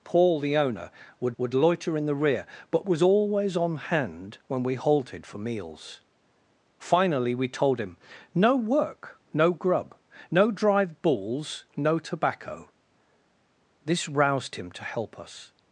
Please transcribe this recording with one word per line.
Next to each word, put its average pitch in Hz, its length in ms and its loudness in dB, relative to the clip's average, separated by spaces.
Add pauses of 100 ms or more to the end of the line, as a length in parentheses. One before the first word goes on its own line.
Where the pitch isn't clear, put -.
Paul, 175 360 4
the 143 180 0
owner, 113 340 -2 (280)
would 123 180 -2
would 123 180 -2
loiter 165 420 2
in 151 100 -2
the 147 100 0
rear, 139 300 0 (260)
but 160 140 0
was 170 160 2
always 202 540 2
on 170 200 0
hand 104 600 -4 (100)
when 127 160 -2
we 131 100 0
halted 123 520 0
for - 120 -14
meals. 104 640 -10 (760)
Finally 151 540 2
we 127 140 0
told 131 320 2
him, 92 180 -8 (360)
"No 220 220 4
work, 220 640 -2 (140)
no 160 180 4
grub; 165 440 -2 (340)
no 202 220 4
drive 196 500 0
bulls, 127 640 -2 (100)
no 156 240 0
tobacco." - 720 -6 (1120)
This 170 240 -2
roused 139 480 0
him 90 160 -10
to - 120 -16
help - 340 -8
us. - 340 -18 (200)